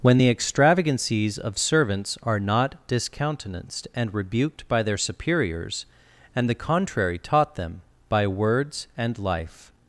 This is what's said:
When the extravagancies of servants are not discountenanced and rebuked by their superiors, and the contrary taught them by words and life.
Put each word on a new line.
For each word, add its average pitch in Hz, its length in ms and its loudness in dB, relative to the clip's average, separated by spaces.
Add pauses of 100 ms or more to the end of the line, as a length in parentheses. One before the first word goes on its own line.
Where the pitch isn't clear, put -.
When 127 160 8
the 127 140 6
extravagancies 131 1080 2
of 104 200 -6
servants 101 680 0
are 110 160 0
not 110 360 0 (120)
discountenanced 123 1040 -6
and 117 200 -4
rebuked 107 540 -2
by 117 140 2
their 104 140 0
superiors, 98 880 -4 (480)
and 123 140 0
the 117 60 0
contrary 117 640 0
taught - 400 0
them 90 240 -8 (260)
by 104 180 2
words 110 680 -2
and 117 220 -2
life. 87 560 -6 (140)